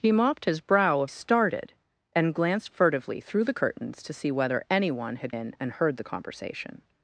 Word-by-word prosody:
He 220 - +5
mopped 250 +7 +3
his 165 -4 0
brow 190 -6 +5
of 140 0 -2
started, 230 +11 +1 0.4
and 165 -1 +2
glanced 175 +6 0
furtively 160 -8 +2
through 210 +2 0
the 275 - -1
curtains - - -3
to - - -9
see 145 -1 -3
whether 130 -2 0
anyone 140 -12 0
had 130 -1 -8
in 115 -1 -8
and 125 -2 -4
heard 155 -2 +1
the 110 - -11
conversation. - - -9
165 Hz, 190 wpm, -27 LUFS, 130-200 Hz, 0.4 s, He